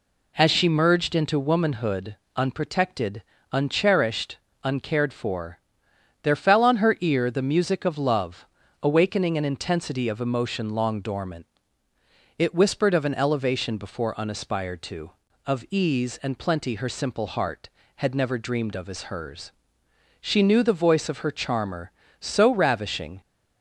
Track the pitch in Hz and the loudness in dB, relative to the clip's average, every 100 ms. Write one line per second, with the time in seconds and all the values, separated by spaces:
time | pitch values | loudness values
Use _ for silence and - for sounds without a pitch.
0 | _ _ _ - 160 - 175 151 165 175 | _ _ _ 2 2 4 2 4 4 2
1 | - 170 156 151 139 165 160 113 113 95 | 2 -2 0 -2 0 0 0 -2 -2 -4
2 | 98 104 _ - 131 - 151 - 185 - | -6 -16 _ -4 -4 -4 -4 -2 -2 -2
3 | 107 107 _ _ _ 135 139 - 208 185 | -4 -4 _ _ _ -4 -2 0 2 4
4 | 113 107 - - _ _ 135 135 - 151 | 2 -2 -10 -14 _ _ -4 -4 -2 0
5 | 147 - 110 92 85 - _ _ _ _ | 0 -4 -6 -4 -8 -14 _ _ _ _
6 | _ _ 147 147 - 214 240 240 220 - | _ _ 0 2 4 6 6 4 2 2
7 | 175 135 123 127 131 160 170 - 185 147 | 0 2 0 -2 0 0 0 -2 -2 -2
8 | 135 110 87 - - _ _ _ 147 160 | 0 0 -2 -10 -20 _ _ _ 2 4
9 | 185 202 180 160 147 135 - 175 - 131 | 4 2 0 0 -2 -4 -2 -2 0 0
10 | 117 104 120 120 120 - 110 110 113 107 | 0 -2 -2 0 -2 -4 -4 0 0 -2
11 | 104 98 92 85 - _ _ _ _ _ | -4 -6 -6 -10 -18 _ _ _ _ _
12 | _ _ _ - 165 170 202 - 208 175 | _ _ _ -2 0 4 2 4 2 2
13 | 143 131 143 151 131 127 - 107 104 - | 0 0 0 2 0 0 -4 -6 -6 -4
14 | 113 107 107 104 - 101 92 90 - 85 | -4 -2 -6 -6 -4 -4 -4 -8 -10 -12
15 | 76 _ _ _ - 135 - 196 175 131 | -12 _ _ _ -6 -6 -2 0 0 0
16 | 123 - 139 131 - 160 135 107 127 - | -2 -4 -8 -4 -2 -2 -2 -4 -6 -4
17 | 135 120 104 - 90 76 - _ _ - | -6 -4 -6 -4 -4 -6 -18 _ _ -4
18 | 139 135 127 123 117 120 110 95 90 90 | -2 0 -2 -2 -2 -2 -2 -6 -8 -12
19 | - 92 76 73 - _ _ _ _ _ | -8 -10 -10 -14 -18 _ _ _ _ _
20 | _ _ - 208 196 220 240 170 170 160 | _ _ 0 4 6 6 4 4 4 4
21 | - 143 156 - - 117 104 90 87 _ | 0 -4 -6 -6 -4 -2 -2 -8 -12 _
22 | _ _ - - 226 220 151 113 101 - | _ _ -4 4 4 6 2 2 -2 -6
23 | 78 95 _ _ _ _ | -8 -14 _ _ _ _